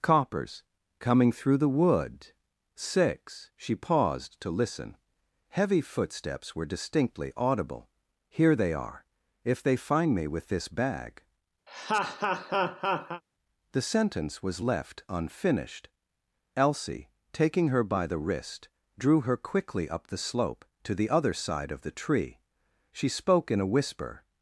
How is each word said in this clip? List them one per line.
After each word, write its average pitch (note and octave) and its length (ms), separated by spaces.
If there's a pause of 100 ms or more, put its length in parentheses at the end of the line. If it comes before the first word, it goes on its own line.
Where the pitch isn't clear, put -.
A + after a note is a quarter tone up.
Coppers? C3 600 (360)
coming B2 320
through C3+ 260
the C#3+ 120
wood?" C3 640 (420)
six - 800
She - 200
paused F#2+ 680
to - 80
listen. E2+ 480 (520)
Heavy F#3+ 320
footsteps - 760
were D#2+ 100
distinctly E2 720
audible." F2 520 (400)
Here D#3+ 260
they F#2+ 180
are. B1+ 320 (380)
If B2 180
they C3 140
find D3 400
me D#2+ 120
with D#2 200
this F2+ 200
bag" E2 560 (2500)
The C3+ 100
sentence F#3 600
was F#2 180
left A2 480
unfinished. F2 800 (680)
Elsie, C#3 540 (220)
taking D#3+ 360
her B2+ 160
by F#2+ 220
the E2 120
wrist, D#2 500 (300)
drew D3 220
her B2 160
quickly G2 520
up E2 200
the F#2+ 100
slope, G#2+ 460 (200)
to G#2+ 100
the G#2+ 160
other C3+ 240
side C#2+ 360
of D2 120
the D#2 100
tree. E2+ 480 (500)
She - 180
spoke F3 440
in G2+ 80
a G2 60
whisper. - 580 (180)